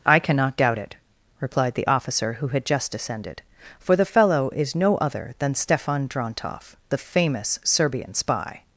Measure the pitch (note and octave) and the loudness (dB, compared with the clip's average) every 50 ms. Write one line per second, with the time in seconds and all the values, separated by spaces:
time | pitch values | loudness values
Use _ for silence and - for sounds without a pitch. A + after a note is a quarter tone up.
0 | _ - D3+ E3 - - D3 C#3 C3+ C3+ - - C3+ A#2+ A2+ G#2+ G2 - - _ | _ 4 4 4 4 2 2 2 2 0 2 2 2 2 2 0 -8 -12 -14 _
1 | _ _ _ _ _ _ _ _ C#3 B2+ - C#3 C3 B2 B2 - - - C3+ B2+ | _ _ _ _ _ _ _ _ -8 -4 -2 0 0 0 -2 -2 0 0 0 0
2 | - - - - - A2 A#2 A2 C#3+ B2+ B2+ C#3 B2+ - D3 C3+ - - - A2 | 0 -2 -4 -2 -2 -2 -4 -4 -4 -2 -2 -2 0 0 -2 -2 -2 -6 -6 -8
3 | - - A#2 G#2+ G2+ F2+ - - _ _ _ _ - - - _ - - F#3 F3 | -8 -8 -8 -8 -8 -10 -12 -14 _ _ _ _ -20 -20 -20 _ 2 2 4 4
4 | G3 - - A3+ A3 G3 E3 C#3+ C3+ C3 - - D3 C3+ - E3 F#3 G3+ G3+ - | 4 4 6 6 6 6 4 2 0 0 -2 -2 -4 -2 0 2 2 2 2 2
5 | - C#3+ - G#2 - - B2 _ C#3+ C#3 C3+ - - - E3+ C#3+ - - C#3+ C#3+ | 0 -2 -4 -6 -10 -10 -6 _ -2 -2 0 -2 0 0 0 0 0 -2 -2 -2
6 | C#3 B2+ - C3+ A#2+ A2+ A2 - - - - - - - - _ _ _ C#3 C3+ | -2 -2 -4 -4 -6 -4 -6 -8 -8 -8 -10 -10 -16 -20 -20 _ _ _ -4 -4
7 | - - - F#3 F3 D#3 C3+ G#2 G#2 - - - _ - - - D#3+ C#3+ B2+ B2 | -4 -2 0 2 2 2 0 -2 -2 -4 -6 -2 _ 0 2 2 2 0 0 -4
8 | - - F#2+ - - - B2+ G2 D#2+ - - - _ _ _ | -8 -4 -4 -4 -2 0 -2 -2 -4 -8 -12 -16 _ _ _